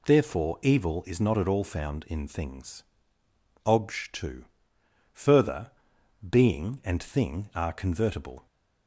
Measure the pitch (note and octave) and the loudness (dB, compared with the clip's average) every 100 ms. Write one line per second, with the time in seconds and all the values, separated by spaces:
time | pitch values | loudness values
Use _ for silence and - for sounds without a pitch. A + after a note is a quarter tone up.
0 | - D3+ C#3+ F2+ D#2+ - C3+ C#3 F2+ D#2+ | 6 4 4 -2 -2 0 2 2 2 -4
1 | F2+ E2+ G#2 G#2+ F#2 G2 G2 D#2+ D2+ D2 | -6 -2 2 2 2 0 -2 -6 -6 -6
2 | - D#2+ C#2+ - C#2+ C2 - - _ _ | -6 -6 -6 -6 -8 -10 -18 -20 _ _
3 | _ _ _ _ _ _ A2 A2+ G#2+ - | _ _ _ _ _ _ 2 2 2 -12
4 | - - C#2+ B1+ - _ _ _ _ _ | -12 -10 -10 -10 -18 _ _ _ _ _
5 | _ - - C#3+ G2 C#2 A2+ _ _ _ | _ -4 6 6 6 -4 -12 _ _ _
6 | _ _ F#2 A#2+ B2 C#2 F2 C3+ G#2 F2 | _ _ 2 4 4 2 -6 -6 -4 -4
7 | - C#3+ F2+ D#2+ G2+ E2+ E2+ - F#2+ E2 | -2 -2 -2 -4 -8 -4 -4 -4 -4 0
8 | A2+ - C#2+ B1+ _ _ _ _ | -2 -2 -12 -18 _ _ _ _